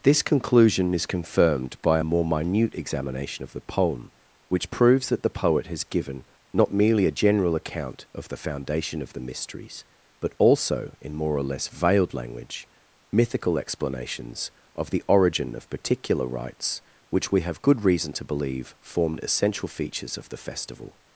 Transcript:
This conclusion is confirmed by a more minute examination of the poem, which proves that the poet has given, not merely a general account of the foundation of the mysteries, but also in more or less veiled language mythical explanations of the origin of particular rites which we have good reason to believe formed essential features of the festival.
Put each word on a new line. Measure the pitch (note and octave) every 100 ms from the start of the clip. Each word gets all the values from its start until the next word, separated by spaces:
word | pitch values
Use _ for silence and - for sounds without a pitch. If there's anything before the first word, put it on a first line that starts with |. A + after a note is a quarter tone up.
This | C#3 D3+
conclusion | - C#3+ - A#2+ A2+ F#2+ F2+
is | F2
confirmed | - F2+ E2 - E2+ C#2 C2 -
by | E2+ D#2+
a |
more | D#2+ E2+
minute | E2 D#2 E2+ G2+ A2+
examination | - D2+ C#2+ C2+ C2 C#2+ -
of | C2
the | - -
poem, | - F2+ B1+ G#1+ _ _ _ _
which | F2+ -
proves | - A#2+ C3 B2+
that | A#2+
the | A2 -
poet | F2+ D#2 E2
has | E2
given, | - F2+ C#2+ C2+ - _ _
not | - A2
merely | G2+ G#2+ A2
a | F2+
general | D2+ G#2 G#2 F2+
account | D#2+ - E2 C2+ - -
of | - -
the | -
foundation | D#2 C#2+ C#2 D#2 - D#2
of | C2+
the | B1+
mysteries, | B1+ - - - - - - _ _ _
but | E2+ _
also | G#2+ C#3+ - B1+ G#1 -
in | D2
more | D2+ D#2
or | D2
less | C#2 C2+ -
veiled | - F2 G2+ F2+
language | C2 A#1+ A#1 - - - _ _ _ _
mythical | G#2 A#2+ - - D#2+
explanations | - - C#2 B1+ B1 - A#1 A#1 - _ _
of | - D#2
the | F#2 -
origin | G2 F2+ D#2+ B1+
of | A1+ -
particular | D2 - B2+ - E2 B1+
rites | B1 B1 - - - _ _ _
which | F#2 -
we | G2
have | E2+ E2
good | - C3+
reason | G2+ F2 D2+
to | -
believe | C#2+ D2 C#2 C2 B1 -
formed | - - E2 D#2+
essential | - - G#2 G2+ F2
features | - D2 - - -
of | -
the | -
festival. | - - - - A1 _ _